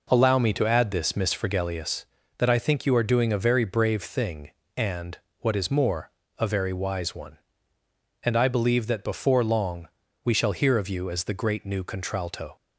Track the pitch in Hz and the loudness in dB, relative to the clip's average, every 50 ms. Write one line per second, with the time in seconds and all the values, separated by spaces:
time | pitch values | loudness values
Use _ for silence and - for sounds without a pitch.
0 | _ - 135 120 131 131 131 131 120 110 101 - 107 110 117 120 123 104 98 87 | _ 4 4 6 6 4 4 4 2 2 2 2 2 2 4 2 2 2 0 -2
1 | 80 - - 101 95 90 - - - 92 98 92 87 87 85 82 78 - - - | -2 -2 -2 -2 -2 -2 -2 -4 -4 -2 0 0 -2 -2 -4 -6 -6 -8 -8 -10
2 | - _ _ _ _ _ _ - 123 120 120 117 - - 151 131 - 139 127 120 | -10 _ _ _ _ _ _ -2 0 2 2 2 2 0 -2 0 0 2 2 2
3 | 113 104 123 123 120 113 107 98 95 120 123 127 117 92 - 120 113 110 110 101 | 4 4 2 2 4 2 0 2 2 2 2 2 0 0 0 0 2 2 0 -2
4 | - - - 135 120 92 80 76 73 - _ _ _ _ _ - 113 101 90 87 | -4 -6 -4 -4 -4 -2 -4 -8 -12 -16 _ _ _ _ _ -2 -2 -2 -2 -4
5 | 87 87 87 - _ _ _ _ - 117 104 101 92 - 135 147 139 110 87 80 | -6 -8 -10 -12 _ _ _ _ -2 0 0 0 -2 0 0 2 2 2 0 -2
6 | - _ _ _ _ _ _ - 117 101 107 98 95 95 92 92 95 95 98 92 | -6 _ _ _ _ _ _ -4 -2 0 0 0 0 -2 -2 -2 -2 -2 -2 -4
7 | 90 - - 85 76 78 78 _ _ _ _ _ _ _ _ _ _ _ _ _ | -4 -6 -8 -10 -14 -14 -16 _ _ _ _ _ _ _ _ _ _ _ _ _
8 | _ _ _ _ - 120 113 117 127 131 120 123 117 123 120 123 110 107 117 101 | _ _ _ _ -4 0 2 2 2 2 2 2 2 4 2 2 0 -2 -4 -4
9 | - 107 95 - - 135 131 127 117 110 113 110 101 90 87 87 85 - _ _ | -2 -6 -6 -2 0 2 4 4 4 2 2 0 0 -2 -4 -8 -10 -14 _ _
10 | _ _ _ _ _ 123 113 - - 107 95 - 147 135 127 110 98 95 98 90 | _ _ _ _ _ 0 0 2 2 0 0 2 2 2 2 2 0 -2 -4 -4
11 | 92 92 87 87 - - 98 95 - 110 107 107 _ 98 98 98 90 - - 98 | -4 -4 -4 -4 -4 -6 -4 -2 -2 -2 -2 -2 _ -4 -4 -4 -4 -6 -8 -8
12 | 90 - - 98 90 85 - - 82 73 - _ _ _ _ | -6 -4 -4 -4 -4 -6 -8 -8 -10 -12 -12 _ _ _ _